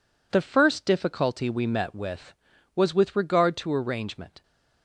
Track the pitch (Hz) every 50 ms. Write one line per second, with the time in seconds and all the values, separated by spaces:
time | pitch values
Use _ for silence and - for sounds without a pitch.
0 | _ _ _ _ _ _ - 190 - - - 269 294 311 - - _ - 190 180
1 | - 170 - - 143 127 123 - 127 120 113 120 120 117 113 110 95 - - 101
2 | 101 95 90 - - - _ _ _ _ _ _ _ _ _ 175 190 170 156 190
3 | 196 - - 202 190 151 185 175 170 170 170 - - 165 147 135 123 120 127 113
4 | 110 101 - - 85 - _ - _ _ _ _ _ _ _ _